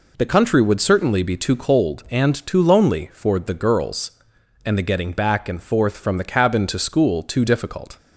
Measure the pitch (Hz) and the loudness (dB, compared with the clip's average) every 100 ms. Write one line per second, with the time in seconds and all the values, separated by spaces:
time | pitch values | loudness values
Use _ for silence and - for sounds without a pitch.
0 | _ - 120 190 233 147 107 101 - 196 | _ -6 0 2 4 4 4 2 2 2
1 | 151 98 92 90 - 123 - 135 85 73 | 2 0 -2 -4 -2 -2 2 2 2 -4
2 | - 123 139 143 - 185 170 202 185 85 | -6 0 0 -2 -2 2 4 4 4 0
3 | - - 107 95 85 87 110 107 64 - | -6 -6 -2 -2 -2 -4 0 0 -2 -8
4 | - _ _ _ _ _ 110 104 90 92 | -12 _ _ _ _ _ -4 -2 -2 -4
5 | 87 87 107 104 - 90 - 113 104 - | -4 -2 -2 -2 -4 -10 -4 0 0 -2
6 | - 92 92 127 123 113 95 92 - 160 | -4 -4 -2 0 2 2 -2 -4 -4 0
7 | 147 85 - 131 117 117 - - - - | 0 0 -4 -2 0 0 -2 -12 -16 -20
8 | _ | _